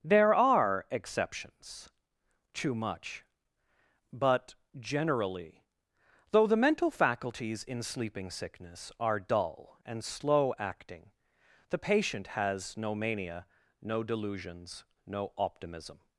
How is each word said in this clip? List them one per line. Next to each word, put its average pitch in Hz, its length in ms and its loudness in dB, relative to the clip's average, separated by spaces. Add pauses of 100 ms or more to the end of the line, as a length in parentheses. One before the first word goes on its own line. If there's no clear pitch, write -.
There 208 300 6
are 170 580 4
exceptions; - 960 -6 (640)
too 143 220 -2
much 110 480 -4 (880)
but, 127 420 2 (240)
generally, 110 840 -2 (680)
though 220 160 6
the 220 100 4
mental 302 340 4
faculties 120 720 -2
in 123 180 -6
Sleeping 104 480 -6
Sickness 87 720 -12
are 110 200 2
dull 95 680 0
and 113 180 -6
slow 143 560 2
acting, 90 520 -10 (580)
the 180 80 0
patient 165 500 0
has 98 480 -2
no 110 200 -4
mania, 101 500 -4 (360)
no 113 200 -2
delusions, 98 840 -8 (220)
no 101 320 -6
optimism. 85 600 -6 (180)